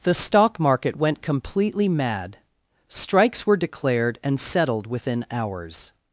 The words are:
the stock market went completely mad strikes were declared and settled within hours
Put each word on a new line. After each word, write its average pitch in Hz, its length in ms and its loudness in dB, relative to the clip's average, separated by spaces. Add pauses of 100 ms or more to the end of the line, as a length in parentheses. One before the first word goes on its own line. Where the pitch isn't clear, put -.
the 180 120 2
stock - 440 2
market 139 380 2
went 151 260 -2
completely 196 680 -2
mad 110 480 -2 (500)
strikes - 580 0
were 208 120 4
declared 120 680 0
and 139 160 0
settled 120 480 0
within 120 420 -4
hours 95 640 -8 (220)